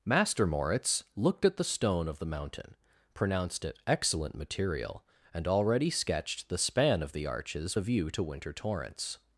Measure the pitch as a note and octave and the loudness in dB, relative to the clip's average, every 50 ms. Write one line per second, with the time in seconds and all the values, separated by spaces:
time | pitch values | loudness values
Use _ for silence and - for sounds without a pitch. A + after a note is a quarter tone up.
0 | _ A2 B2 F3 G#3+ - - - G#2+ F2 D2+ D2 C#2+ D2+ F#2+ C3 - - - - | _ 4 4 4 4 2 2 2 2 2 2 0 0 0 0 0 2 0 0 0
1 | - _ _ G2 G#2+ E3+ G3 - - F#3+ F#3 - F3 - - - - G#2+ F#2 F2 | -2 _ _ 0 2 2 2 4 2 2 2 2 -2 -2 0 0 2 2 2 2
2 | E2 D#2+ D2+ - E2+ E2 D#2+ D2 D2 C#2 - - - - - _ _ _ _ _ | 0 -2 -4 -4 -4 -4 -4 -4 -6 -8 -10 -12 -14 -14 -18 _ _ _ _ _
3 | _ _ _ - G#2 G2 F#2+ F#2 F2+ F2+ - - - D#2 - - _ - D3 E3 | _ _ _ 0 0 2 2 2 0 0 -4 -4 -6 -6 -6 -4 _ 0 0 2
4 | - - - D#2+ D2+ C2+ - - D2+ - - - G2 F#2+ D#2+ C2 A1 G1+ - - | 2 0 0 0 -2 -4 -6 -8 -8 -8 -4 -2 -2 0 0 -2 -4 -6 -8 -10
5 | _ _ _ _ _ - - E2+ D#2 F2 F#2+ G2+ G#2 G#2+ A#2 B2+ D3 E3+ - - | _ _ _ _ _ -10 -8 -4 0 2 4 4 4 4 4 4 2 0 0 0
6 | - - E2 D2 - - - - - _ F2+ - - - - B2 C#3 D3+ A2+ E2+ | 0 0 0 0 -2 -4 -8 -8 -6 _ -2 0 0 2 2 4 4 4 4 2
7 | D2+ C#2+ - D2+ D2 C#2+ B1 A#1+ - - - D2 D#2+ - - A2 F#2 A2 B2 A2 | 0 -4 -4 -4 -4 -2 -4 -4 -6 -6 -6 -4 -4 -2 -2 -2 0 2 0 2
8 | D#2+ D#2 - - F#2 D2+ C#2+ C#2 - D#2 D2 - - G#2+ G#2+ E2 B1 G1+ - - | 0 0 -2 -4 -4 -4 -4 -8 -8 -10 -10 -6 -4 -4 -4 -4 -4 -8 -8 -10
9 | - - - - _ _ _ | -10 -10 -10 -12 _ _ _